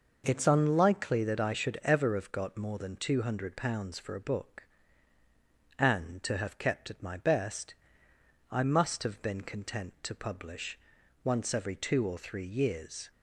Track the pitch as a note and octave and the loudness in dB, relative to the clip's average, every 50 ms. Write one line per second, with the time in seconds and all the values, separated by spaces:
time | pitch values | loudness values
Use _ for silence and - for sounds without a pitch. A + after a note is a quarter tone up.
0 | _ _ _ _ - C3+ C3 C3 - D#3 D3 D3+ D3+ D3+ D3+ D#3+ F3+ G3+ G3 G3+ | _ _ _ _ 0 0 0 4 6 6 6 6 6 6 6 6 6 6 6 2
1 | - - B2 A#2 A2 G#2+ A2 A2+ A2 G#2+ A2 - - B2+ A2+ - - - D3+ D3 | 0 0 2 2 2 2 2 2 2 0 0 0 -2 -2 -4 -2 2 4 4 4
2 | C#3+ A#2+ G#2 G2 - - - G2+ F#2+ F#2+ - G#2+ G#2 G#2+ G#2+ G2 G2 F#2+ F#2 - | 4 2 2 0 -2 -4 -4 -4 -4 -4 -4 -6 -4 -4 -4 -4 -6 -8 -6 -6
3 | - - C#3 B2+ A2 A#2 A2 F#2+ F#2+ F#2 - - - B2 A#2 A2 G2+ F#2 F2 - | -2 0 0 0 0 -2 -2 -4 -4 -6 -6 -4 -4 -2 -2 -2 -4 -6 -8 -10
4 | - - G2 G2 G2+ - C3+ F#2+ - _ _ - - _ _ _ _ _ _ _ | -8 -8 -8 -6 -2 -2 -2 -2 -2 _ _ -20 -20 _ _ _ _ _ _ _
5 | _ _ _ _ _ _ _ _ _ _ _ _ _ _ _ - C3+ C3 A2+ F2+ | _ _ _ _ _ _ _ _ _ _ _ _ _ _ _ 4 4 4 4 4
6 | D#2+ D#2+ F2 F#2+ - - G#2+ F#2+ G#2+ G2 - _ - C3 - - - - - - | -2 -8 -12 -10 -4 -4 -2 -2 -2 -6 -6 _ -2 -2 -2 -2 -8 -14 -12 -10
7 | - F2+ F2+ F2+ - D#3+ D#3 A#2 F#2+ G#2+ - - - - - _ _ _ _ _ | -8 -8 -8 -2 2 2 2 2 0 -4 -8 -10 -12 -14 -16 _ _ _ _ _
8 | _ _ _ _ _ _ _ _ _ _ A#2 B2 C3 C3+ D3 E3 E3+ - - - | _ _ _ _ _ _ _ _ _ _ -2 0 0 4 4 4 2 2 -2 -4
9 | - A2+ G2+ - - G#2+ G2 F#2+ F#2+ - - G#2+ G2 - - A2 F#2 F2+ - _ | -4 -4 -4 -2 -4 -4 -4 -4 -6 -8 -8 -8 -8 -6 -6 -6 -6 -8 -12 _
10 | - - G#2+ _ - A2 G2 F2 - E2 E2+ - - - - _ _ - _ _ | -10 -10 -10 _ -6 -8 -6 -6 -10 -12 -10 -10 -10 -10 -10 _ _ -20 _ _
11 | _ _ _ _ _ C3 B2 A#2 G#2+ - - A2+ - G2+ F#2 - - - D3 C3+ | _ _ _ _ _ 2 2 2 0 0 -2 -2 -2 -2 -4 -4 0 2 2 2
12 | A2+ F#2+ F2 E2+ - - - G2 F#2 F2+ G2+ B2+ C#3 A#2+ F2 D#2+ D#2+ - - - | 2 2 -2 -4 -8 -8 -8 -8 -6 -4 0 0 0 0 0 -4 -10 -12 -12 -14
13 | - - _ _ | -14 -14 _ _